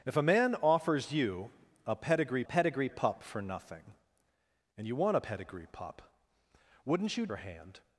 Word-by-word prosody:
If 130 +4 -5
a 150 - +5
man 235 +9 +5
offers 155 - +3
you 100 -11 -2 0.3
a 110 - -1
pedigree 150 -6 +1
pedigree 155 -3 +1
pup - - -2
for 110 - -8
nothing, 95 -1 -11 0.8
and 105 - -10
you 120 +2 -4
want 200 +8 +3
a - - +1
pedigree 95 -5 -10
pup, - - -13 0.8
wouldn't 185 - 0
you 230 -2 -1
your - - -6
hand?" 90 0 -15
140 Hz, 160 wpm, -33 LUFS, 105-165 Hz, 0.8 s, a